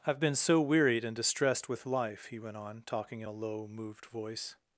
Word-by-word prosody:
"I've 145 -2 +1
been 155 -2 +3
so 165 +5 +5
wearied 140 -6 +4
and 115 -1 -6
distressed 125 +3 +2
with 125 +1 -6
life," 125 -6 -3
he 115 - -11
went 110 -1 -11
on, 105 +2 -12
talking 110 +1 -6
in 110 - -9
a 105 - -9
low, 110 0 -7
moved 110 0 -12
voice. 110 -1 -8
115 Hz, 215 wpm, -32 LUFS, 110-130 Hz, -, so